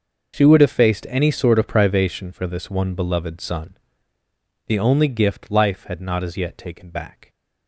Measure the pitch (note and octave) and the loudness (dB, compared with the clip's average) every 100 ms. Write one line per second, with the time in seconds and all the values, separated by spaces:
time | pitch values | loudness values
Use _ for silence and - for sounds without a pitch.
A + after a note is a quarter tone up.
0 | _ _ _ - D3 D#3 C#3+ - A2+ G#2+ | _ _ _ 2 6 6 4 4 2 2
1 | - B2+ D3+ - B2 A2+ - A2 G2+ G2 | -6 -2 -2 0 2 2 2 2 2 2
2 | F#2 - F2+ - F2+ F2 - F#2+ F#2+ F2+ | 0 -4 -12 -8 -8 -8 -6 -4 -4 -4
3 | F2+ F2 E2+ D#2+ - D#2+ D#2 - _ _ | -2 -2 -4 -10 -8 -8 -8 -20 _ _
4 | _ _ _ _ _ _ - G#2+ A2+ C#3 | _ _ _ _ _ _ -6 0 2 2
5 | D3+ A2+ G2+ - - G#2 G#2 F2+ - F2 | 0 0 -2 -2 -2 0 0 -2 -10 -10
6 | F#2 F2+ F2 F2+ E2+ - F2+ E2 F2+ E2 | -6 -4 -4 -6 -8 -8 -14 -14 -12 -12
7 | D#2+ _ - _ _ _ | -12 _ -20 _ _ _